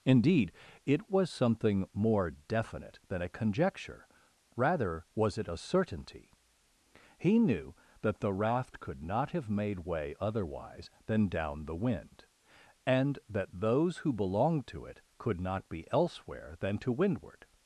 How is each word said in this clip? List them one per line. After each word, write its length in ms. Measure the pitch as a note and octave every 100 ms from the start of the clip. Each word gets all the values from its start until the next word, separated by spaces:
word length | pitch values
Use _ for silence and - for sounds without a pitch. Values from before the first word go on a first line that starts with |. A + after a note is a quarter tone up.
Indeed, 460 | - C3 B2 F3+ F2 - - -
it 240 | - D3+ -
was 200 | F#3+ F#3
something 580 | - A#2+ A2+ A2+ G2 F2+
more 380 | G2 A2 G#2+ F2
definite 680 | C#2 - A2 A2 E2 - - _
than 120 | F#2
a 80 | F2+
conjecture. 800 | - A2 G2+ F#3 - - A2+ - _ _ _ _
Rather 500 | - C3+ F3 G2 E2 -
was 220 | G#2+ G#2+ A2
it 100 | F2+
a 100 | F2
certainty. 760 | - - F#3 E2 - - - _ _ _ _ _ _ - - _
He 180 | E3 A3+
knew 380 | G#3+ F2+ C2+ - _ -
that 180 | A2 G2+
the 140 | G#2+
raft 460 | F#2+ A2 A#2+ B2+ -
could 240 | - C#2
not 280 | D#2 G#2+ C#3+
have 180 | F3 G#2+
made 300 | G2+ G#2 F#2+
way 360 | E2+ E2 D2 D2
otherwise 720 | G2+ A2 F2 C2 A#1+ B1 - _
than 220 | - A2 G2+
down 380 | E2 D#2 D2+
the 100 | D2+
wind; 500 | E2 A#2+ F#2+ - - - _ _ - - _
and 360 | - C3 C#3 C3+ -
that 300 | G2+ F#2 F2+
those 380 | A2 B2+ F3 E3
who 140 | C3+
belonged 540 | A2 F#2+ G2+ D3 D#3+ -
to 180 | -
it 160 | - - _ _
could 200 | A#2+ F2+
not 300 | F2+ F#2+ -
be 160 | E2 -
elsewhere 680 | C#3 B2+ - - B1+ C2 E2
than 180 | G2 G2+
to 120 | -
windward. 540 | A#2+ G3 D#3 - - - _